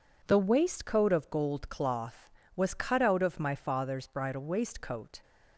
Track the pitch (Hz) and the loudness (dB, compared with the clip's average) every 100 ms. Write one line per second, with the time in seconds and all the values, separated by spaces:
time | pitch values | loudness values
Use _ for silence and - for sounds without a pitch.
0 | _ _ - 202 190 247 359 - - 220 | _ _ 2 2 6 4 2 -2 0 2
1 | 208 170 - 151 147 143 - - 139 120 | 4 2 0 -2 0 -2 -8 -4 -2 -2
2 | 117 - - - _ - 185 - - 254 | -6 -12 -20 -20 _ -4 -4 -4 -2 2
3 | 240 185 185 - 147 143 - 131 135 135 | 4 4 0 0 -4 -2 -2 -2 -2 -6
4 | - 139 135 131 147 190 240 - - 120 | -6 -6 -4 -6 -4 -2 -4 -6 -8 -10
5 | - - _ _ _ | -10 -20 _ _ _